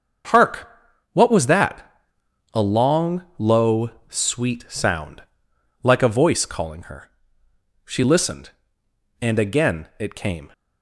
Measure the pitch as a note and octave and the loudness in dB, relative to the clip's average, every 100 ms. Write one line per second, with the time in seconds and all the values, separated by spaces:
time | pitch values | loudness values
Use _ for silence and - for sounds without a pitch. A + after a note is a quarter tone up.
0 | _ _ - A#3 G#3+ - - _ _ _ | _ _ 2 4 4 -2 -18 _ _ _
1 | _ E3 A#3+ A3 A#2+ F3+ - - - _ | _ 2 4 4 2 2 0 -4 -20 _
2 | _ _ _ _ _ A2+ G2+ G#2+ C3 D#3 | _ _ _ _ _ -2 0 2 2 0
3 | E3+ F3+ - - A2 A2+ A2+ A2 A#2 - | -2 -6 -10 -4 2 2 4 0 -2 -10
4 | _ - - - B2 A#2+ - - G#2+ E2 | _ -6 -6 -4 -6 -6 -10 -4 -2 -2
5 | D2 - - _ _ _ _ _ B2 B2+ | -8 -18 -20 _ _ _ _ _ 2 2
6 | B2+ G#2+ E3 - - - D#2+ D#2+ - C2+ | 2 2 2 0 -4 -8 -10 -12 -16 -18
7 | - _ _ _ _ _ _ _ - - | -20 _ _ _ _ _ _ _ -8 -2
8 | B2 F3 - C#2 - _ _ _ _ _ | 2 2 0 -8 -18 _ _ _ _ _
9 | _ _ A#2 A2 G2+ C3+ D#3 E2 D2+ _ | _ _ -2 0 0 0 0 -2 -10 _
10 | G#2 - G#2 E2+ D2 _ _ _ | -10 -8 -8 -8 -12 _ _ _